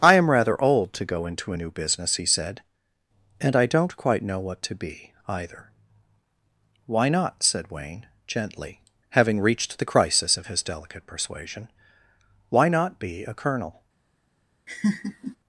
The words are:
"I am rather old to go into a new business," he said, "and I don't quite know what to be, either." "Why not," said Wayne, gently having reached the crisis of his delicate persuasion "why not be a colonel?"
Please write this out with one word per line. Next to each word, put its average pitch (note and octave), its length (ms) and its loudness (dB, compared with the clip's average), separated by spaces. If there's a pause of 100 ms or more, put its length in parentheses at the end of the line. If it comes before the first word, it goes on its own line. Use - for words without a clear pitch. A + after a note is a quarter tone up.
"I F3 140 10
am E3+ 160 6
rather A2+ 300 4
old C3 320 4
to - 120 -6
go E2+ 200 -2
into F2 280 -6
a F#2 40 -2
new E2+ 160 -6
business," E2+ 440 -4
he F2+ 100 -8
said, E2+ 380 -2 (760)
"and C#3 160 2
I B2 80 4
don't E3 320 0
quite A#2+ 260 0
know F#2+ 160 -4
what F#2 240 -8
to - 120 -8
be, - 380 -14 (140)
either." F2+ 440 -8 (1120)
"Why A#2 240 2
not," E3+ 340 -2
said - 280 -2
Wayne, D#2 360 -12 (180)
gently F#2 580 -8 (300)
having A2 280 4
reached - 380 0
the - 80 -4
crisis - 500 2
of F2+ 100 -14
his F2 160 -4
delicate E2 440 -12
persuasion E2 640 -12 (800)
"why C3+ 200 6
not D#3+ 320 0
be F2+ 240 -8
a A2 80 -10
colonel?" A#2+ 500 -6 (1700)